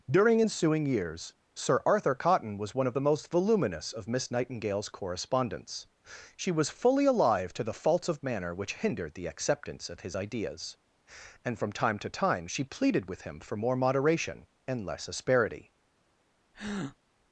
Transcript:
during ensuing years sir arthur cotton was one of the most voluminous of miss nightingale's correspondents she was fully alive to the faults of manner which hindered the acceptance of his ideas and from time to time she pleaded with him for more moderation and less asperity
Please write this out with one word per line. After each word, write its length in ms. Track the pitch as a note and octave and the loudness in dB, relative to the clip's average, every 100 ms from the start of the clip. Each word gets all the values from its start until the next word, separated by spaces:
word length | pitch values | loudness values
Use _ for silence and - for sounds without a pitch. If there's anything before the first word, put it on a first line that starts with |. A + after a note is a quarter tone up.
| - | 4
during 320 | D#3+ A3 A3+ | 6 6 6
ensuing 460 | A3 - D#3+ D#3 D3 | 4 4 2 2 2
years 480 | A#2 E2+ D#2+ - _ _ - | 0 -2 -8 -14 _ _ -6
sir 260 | - B2+ - | 2 2 4
arthur 300 | G3+ D#3+ B2+ | 4 2 2
cotton 420 | E3 F3+ A2 G2+ | 2 2 0 -6
was 160 | G#2 | -4
one 140 | C3 C3 | 0 0
of 80 | |
the 80 | B2 | 2
most 300 | C#3+ D3+ - | 2 0 2
voluminous 640 | E3+ G3 A3 B2 D#2+ - | 0 4 4 2 -2 -8
of 140 | A#2 G#2+ | -10 -4
miss 240 | B2 - | -4 -2
nightingale's 600 | A#2+ B2+ A#2+ G#2 G2 G#2+ | -4 -4 -4 -2 -2 -4
correspondents 960 | - F#2+ F2+ - B2+ A#2+ D#2 - - - _ - - - - | -8 -8 -8 -2 0 0 -4 -10 -14 -14 _ -20 -20 -20 -6
she 140 | - | -2
was 180 | D#3+ D3+ | 0 0
fully 380 | - B3 C4+ C#4 | 2 2 4 4
alive 480 | A#3 C3+ G2 F#2 | 4 4 4 -2
to 80 | - | -4
the 100 | A2 | -6
faults 340 | G2+ D#3+ F3 - | 0 2 2 0
of 160 | D3+ | -4
manner 300 | C3+ A2 F2 | -4 -4 -4
which 220 | F2 G2 | -6 -8
hindered 400 | - A3 A2 D#2+ | -2 -2 -2 -6
the 120 | F#2+ E2+ | -6 -8
acceptance 640 | - - C#3+ - C2+ - | -4 -2 -2 -4 -10 -12
of 120 | F2 | -10
his 140 | G2 | -8
ideas 640 | F#2+ G#2 A#2+ E2 D#2 - - _ _ _ - - - | -6 -6 -6 -6 -8 -14 -16 _ _ _ -20 -20 -8
and 120 | B2+ A#2 | -6 -4
from 140 | G#2+ | -4
time 280 | - A#2+ G#2 | 0 0 0
to 100 | G#2 | -6
time 400 | - F#3+ G#2 E2+ | -2 0 0 -4
she 160 | - | -6
pleaded 440 | C3+ - C4+ F3+ F#2+ | -6 0 2 2 -2
with 120 | F2 | -10
him 180 | - D#2 | -10 -12
for 160 | - | -8
more 220 | G#2 A#2 B2+ | -2 0 2
moderation 720 | C3 C3+ C#3+ E3 - C2 - _ - | 2 4 2 0 -2 -8 -18 _ -6
and 180 | B2+ | -6
less 220 | F2+ C#2+ - | -6 -8 -8
asperity 640 | - - B2+ G2+ D2+ - _ _ _ _ _ _ _ _ - G#3+ G3+ C#3 - _ _ _ | -6 2 4 4 -2 -16 _ _ _ _ _ _ _ _ -14 -8 -6 -6 -10 _ _ _